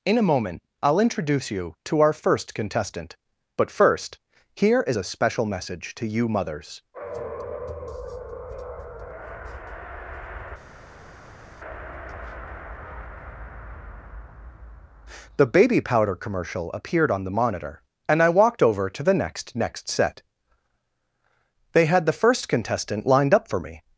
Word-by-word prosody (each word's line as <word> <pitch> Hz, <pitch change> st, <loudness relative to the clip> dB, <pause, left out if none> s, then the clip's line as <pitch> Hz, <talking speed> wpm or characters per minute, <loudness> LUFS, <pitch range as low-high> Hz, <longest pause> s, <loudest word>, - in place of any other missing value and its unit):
In 200 Hz, +6 st, +2 dB
a 240 Hz, -, +3 dB
moment 140 Hz, -, 0 dB, 0.2 s
I'll 145 Hz, +6 st, +3 dB
introduce 150 Hz, -, 0 dB
you 90 Hz, -5 st, -7 dB
to 155 Hz, -, -1 dB
our 150 Hz, 0 st, +6 dB
first 155 Hz, -, -1 dB
contestant. -, -, -6 dB, 0.4 s
But -, -, 0 dB
first -, -, +2 dB, 0.4 s
here 225 Hz, +5 st, +3 dB
is -, -, -2 dB
a -, -, -3 dB
special 115 Hz, -2 st, -1 dB
message 90 Hz, -4 st, -8 dB
to 115 Hz, -, -6 dB
you 115 Hz, +2 st, -1 dB
mothers..." 100 Hz, -4 st, -6 dB, 8.5 s
The -, -, +6 dB
baby 250 Hz, -, +5 dB
powder 105 Hz, -6 st, +1 dB
commercial 95 Hz, -3 st, -7 dB
appeared 160 Hz, -4 st, 0 dB
on 95 Hz, -1 st, -3 dB
the 95 Hz, -, -7 dB
monitor 105 Hz, -7 st, -3 dB, 0.3 s
and 155 Hz, +2 st, +5 dB
I 165 Hz, -, +6 dB
walked 220 Hz, +7 st, +4 dB
over 100 Hz, -3 st, +3 dB
to 140 Hz, +9 st, -9 dB
the 195 Hz, -, +4 dB
next 185 Hz, -, -4 dB
next -, -, -5 dB
set. -, -, -1 dB, 1.5 s
They 165 Hz, -, +7 dB
had 180 Hz, +1 st, +3 dB
the 155 Hz, -, +2 dB
first 240 Hz, +2 st, +2 dB
contestant 105 Hz, -1 st, -3 dB
lined 135 Hz, +1 st, +4 dB
up -, -, +4 dB
for -, -, -2 dB
me. 80 Hz, -1 st, -14 dB
135 Hz, 115 wpm, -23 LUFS, 105-170 Hz, 8.5 s, They